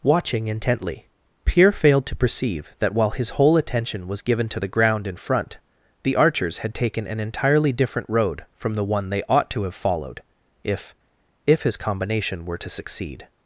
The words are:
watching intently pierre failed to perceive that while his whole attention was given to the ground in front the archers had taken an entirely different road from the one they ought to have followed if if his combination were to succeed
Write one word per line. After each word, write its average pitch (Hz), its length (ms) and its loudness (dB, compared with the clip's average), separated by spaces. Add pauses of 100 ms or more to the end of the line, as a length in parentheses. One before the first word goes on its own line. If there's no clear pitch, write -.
watching 127 440 2
intently 107 580 -2 (400)
pierre 185 260 6
failed 139 360 4
to - 80 -4
perceive 113 640 -2
that 101 160 0
while 110 160 4
his - 200 -2
whole 147 240 6
attention 117 520 -2
was 98 160 -4
given 113 260 0
to - 100 -6
the 98 80 -2
ground 110 380 0
in 95 100 -6
front - 440 -4 (420)
the 135 140 -2
archers 127 440 2
had 110 140 -6
taken 113 320 -4
an 110 140 -6
entirely 139 520 2
different 120 380 -2
road 107 360 0 (100)
from - 180 -4
the 107 100 -2
one 101 280 -2
they 98 180 -2
ought - 220 2
to 107 120 -4
have 90 120 -6
followed 80 480 -4 (400)
if - 320 -6 (500)
if 156 180 4
his 117 140 0
combination 98 680 -4
were 87 120 -4
to - 120 -10
succeed - 580 -6 (180)